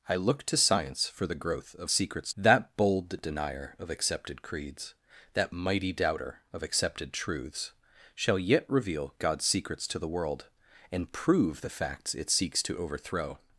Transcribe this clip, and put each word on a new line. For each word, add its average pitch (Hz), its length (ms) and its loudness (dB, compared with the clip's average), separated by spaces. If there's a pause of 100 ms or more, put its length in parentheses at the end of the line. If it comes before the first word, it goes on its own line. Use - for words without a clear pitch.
I 92 60 4
look 98 320 2
to 156 100 0
Science - 560 2
for 95 140 -4
the 80 80 -4
growth 76 420 -4
of - 140 -6
secrets. - 440 -2
That 110 400 6
bold 95 460 2
denier 73 580 -4
of 80 100 -8
accepted - 520 -4
creeds, 71 520 -8 (400)
That 98 200 0
mighty 92 420 0
doubter 78 480 -2 (100)
of 82 120 -6
accepted - 500 -2
truths, - 600 -6 (420)
Shall 98 240 2
yet 95 280 4
reveal 98 520 0
God's 78 260 2
secrets - 420 0
to 90 120 -4
the 85 80 -4
world, 80 400 -2 (440)
And 90 200 -2
prove 113 500 4
the - 80 -8
facts - 440 -4
it - 160 -6
seeks - 340 2
to - 140 -4
overthrow. 73 600 -4 (180)